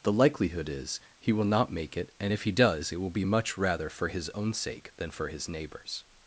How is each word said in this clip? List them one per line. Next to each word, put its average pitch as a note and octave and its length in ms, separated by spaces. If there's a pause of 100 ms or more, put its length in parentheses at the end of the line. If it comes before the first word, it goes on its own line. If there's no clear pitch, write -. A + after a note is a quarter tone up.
The G#2 80
likelihood G#2 560
is C2+ 320 (200)
he - 120
will G#2+ 140
not G#2 260
make D#2+ 240
it, - 240
and G2+ 140
if G#2 120
he G#2+ 80
does, F#2 400
it E2+ 100
will F#2+ 80
be F#2+ 160
much G#2+ 340
rather E2+ 320
for - 180
his D#2+ 220
own G#2+ 240
sake - 420
than E2 140
for D#2 180
his - 200
neighbor's. - 560 (220)